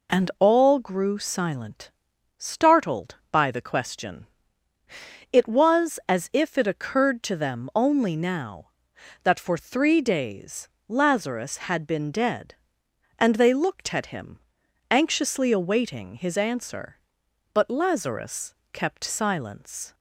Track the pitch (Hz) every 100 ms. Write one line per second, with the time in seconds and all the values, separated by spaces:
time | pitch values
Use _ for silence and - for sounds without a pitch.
0 | - 180 180 - 202 240 269 285 226 190
1 | 196 202 - - 170 135 110 - - _
2 | _ _ _ _ - - 320 330 - 110
3 | 80 - _ 156 139 120 - 143 - -
4 | 107 - 107 _ _ _ _ _ _ -
5 | - - _ 254 226 233 320 339 330 -
6 | - 185 - 262 311 - 214 175 - 262
7 | 269 240 - 175 143 120 127 220 269 294
8 | 214 156 175 180 117 90 - _ _ _
9 | - - 185 175 - 170 - 247 294 330
10 | 240 170 120 98 - - - _ - 240
11 | 294 262 143 117 135 - - 170 151 160
12 | 151 208 240 123 - - _ _ _ _
13 | _ _ 226 214 240 262 370 - - 151
14 | - 107 - - _ _ _ _ _ 254
15 | 320 - 302 - 254 202 170 226 240 120
16 | 92 113 180 170 214 240 - 101 - _
17 | _ _ _ _ _ 214 202 254 370 294
18 | 139 107 107 - - _ _ - 160 _
19 | - - 214 175 110 104 - - - _